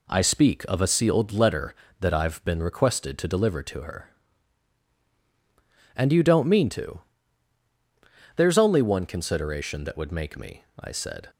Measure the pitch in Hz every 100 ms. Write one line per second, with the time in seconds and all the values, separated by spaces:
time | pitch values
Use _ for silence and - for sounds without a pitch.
0 | - 92 95 - 98 - - 92 92 -
1 | 113 104 104 101 113 76 - - _ _
2 | 90 80 82 - - 82 85 - 131 -
3 | - - 85 92 110 80 - - 73 -
4 | - _ _ _ _ _ _ _ _ _
5 | _ _ _ _ _ _ _ _ _ -
6 | 135 165 165 165 135 208 131 - - -
7 | _ _ _ _ _ _ _ _ _ _
8 | _ _ - - 175 175 220 170 110 95
9 | 90 90 - 82 76 73 - 80 73 -
10 | 78 82 76 - - - _ - - -
11 | - - -